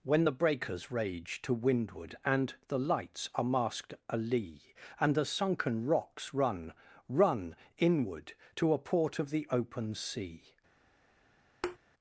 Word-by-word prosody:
When 155 +4 +5
the 155 - +5
breakers 130 - 0
rage 95 -7 -3
to 130 - 0
windward 120 -5 0
And 135 -1 +2
the 135 - 0
lights 155 +4 -1
are - - +2
masked 125 -2 0
a 115 - -1
lee, 110 - -2 0.3
And 145 0 +4
the 150 - +4
sunken 140 - 0
rocks 165 - 0
run 120 -12 0 0.4
run 85 -2 +3 0.2
inward 170 -7 +2 0.2
To 160 -2 +4
a 145 - +3
Port 160 +1 +1
of 150 -3 -2
the 155 -1 -1
Open 120 -3 -1
Sea. 90 -4 -7
130 Hz, 135 wpm, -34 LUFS, 110-150 Hz, 0.4 s, When